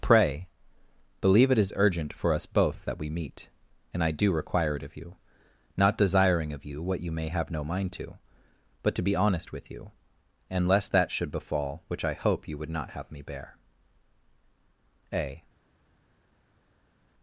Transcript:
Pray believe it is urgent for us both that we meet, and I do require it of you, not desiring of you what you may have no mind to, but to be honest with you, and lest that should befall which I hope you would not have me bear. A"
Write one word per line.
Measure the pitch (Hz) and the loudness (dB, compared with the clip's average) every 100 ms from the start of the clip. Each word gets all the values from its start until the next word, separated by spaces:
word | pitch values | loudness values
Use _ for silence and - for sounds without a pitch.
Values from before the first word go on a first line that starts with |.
Pray | - 113 85 71 90 _ - - - _ _ _ | 6 6 6 -2 -12 _ -20 -20 -20 _ _ _
believe | 95 101 131 | 4 6 6
it | 120 | 4
is | 95 | 2
urgent | - 101 87 76 | 2 0 2 -6
for | - 87 | -2 0
us | 78 - | 0 0
both | 107 85 - | 0 0 -2
that | - - | -8 -6
we | 78 | -6
meet, | 82 78 - - _ _ _ _ | -6 -8 -12 -20 _ _ _ _
and | 87 | -2
I | 82 | -2
do | 76 104 | 2 2
require | 80 - 87 78 | 2 0 -2 0
it | 73 | -2
of | 71 | -6
you, | - 82 - _ _ _ _ _ | -12 -14 -16 _ _ _ _ _
not | - 98 - | 2 2 4
desiring | 98 95 95 85 78 | 4 6 6 4 0
of | 73 | -6
you | 73 71 | -8 -6
what | 87 - | -4 -4
you | 85 | -2
may | 80 80 | -2 -2
have | 87 82 | -2 -2
no | 80 73 | -4 -2
mind | 92 95 | -2 -4
to, | - 69 - _ _ _ _ _ _ | -6 -12 -12 _ _ _ _ _ _
but | 110 | -2
to | - | 0
be | 92 92 | 0 2
honest | 104 87 - | 2 2 -4
with | 71 - | -10 -10
you, | 58 98 _ _ _ _ _ _ | -14 -14 _ _ _ _ _ _
and | 92 | 0
lest | 90 101 - | 4 4 4
that | 92 87 | 2 0
should | - 80 | -2 -4
befall | 78 - 76 71 76 _ | -6 -4 -4 -4 -8 _
which | 87 | -4
I | 80 | -4
hope | 73 110 92 - | -2 0 -2 -4
you | 73 | -8
would | 76 | -6
not | 82 67 | -6 -6
have | 73 67 | -12 -12
me | 73 | -14
bear. | 71 69 - - _ _ _ _ _ _ _ _ _ _ _ _ _ _ _ | -10 -12 -12 -20 _ _ _ _ _ _ _ _ _ _ _ _ _ _ _
A" | 95 71 69 _ _ _ _ _ _ _ _ _ _ _ _ _ _ _ _ _ _ | -4 -4 -8 _ _ _ _ _ _ _ _ _ _ _ _ _ _ _ _ _ _